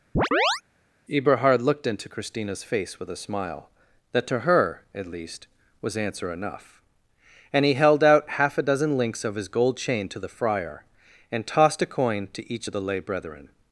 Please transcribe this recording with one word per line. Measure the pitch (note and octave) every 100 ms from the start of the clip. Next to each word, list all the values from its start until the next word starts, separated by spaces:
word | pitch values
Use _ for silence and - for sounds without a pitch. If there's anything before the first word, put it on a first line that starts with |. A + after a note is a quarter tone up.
| _ - - E4+ G#4 G#5+ _ _ _ _ -
Eberhard | D3 C3 B2 C3+ B2
looked | B2+ D3 B2
into | G2+ -
Christina's | - - A2+ G#2 F#2+
face | - A2+ F2 -
with | F2
a | F2
smile, | - G#2 F2+ D2 - _ _ _ _
that | B2+ -
to | B2+
her, | B2+ F3 F2+ E2 _
at | G2+ F2+
least, | E2+ E2 - - _ _ _
was | A#2 A2
answer | G#2 - F#2
enough; | E2+ G2 - - _ _ _ _ _ _ - _
and | D3
he | C#3+
held | B2+ D3+ D3+
out | D3+ D3+ -
half | - C#3+ -
a |
dozen | C#3 C#3 D#3 C#3
links | A#2 A2
of | A#2 G#2
his | F#2
gold | A#2 B2 A#2+
chain | - A#2 F#2+
to | -
the | F#2
friar, | - A#2 G2+ E2 D2 _ _ _ - _
and | A#2 G#2+
tossed | - D#3 -
a | F#3
coin | - B2 G#2 G2
to | - -
each | A#2 -
of |
the | G2+
lay | F#2+ G2
brethren. | F2+ F#2+ E2+ D2 C2+ _ _